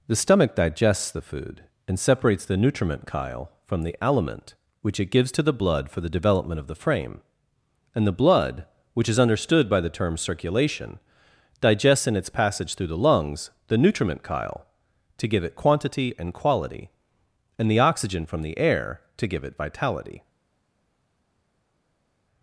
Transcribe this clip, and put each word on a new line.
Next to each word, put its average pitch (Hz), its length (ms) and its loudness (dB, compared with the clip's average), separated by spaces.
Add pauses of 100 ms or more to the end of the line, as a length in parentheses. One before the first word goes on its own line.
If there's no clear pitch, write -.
The 117 80 2
stomach 185 400 4
digests 98 560 0
the 80 100 -8
food, - 440 -12 (220)
and 95 120 -2
separates 123 460 2
the 95 120 0
nutriment 92 520 0
chyle 65 420 -8 (140)
from 85 180 -4
the 85 180 -6
aliment, 95 540 -2 (260)
which 104 180 -2
it 98 120 -2
gives 127 220 2
to 160 100 0
the 147 100 2
blood 85 380 0
for 95 100 -6
the 85 80 -4
development 87 500 0
of 69 80 -12
the 78 120 -12
frame; 76 420 -4 (720)
and 110 140 2
the 98 40 4
blood, 90 540 2 (300)
which 117 120 2
is 110 120 2
understood 120 500 4
by 98 100 2
the 85 120 -2
term 82 260 -2
circulation, 92 840 -4 (600)
digests 123 460 4
in 113 80 0
its 92 160 -4
passage 101 420 -2
through 92 140 -4
the 80 100 -4
lungs 90 540 0 (160)
the 110 100 2
nutriment 123 480 2
chyle 55 400 -8 (540)
to 120 80 -4
give 104 160 0
it 82 120 -8
quantity 143 640 0
and 87 160 -6
quality, 110 560 -4 (680)
and 110 100 2
the 107 80 4
oxygen 104 480 2
from 80 160 -6
the 78 160 -8
air 78 440 0 (160)
to 120 100 -4
give 85 160 -4
it 67 120 -12
vitality. 76 680 -6 (2250)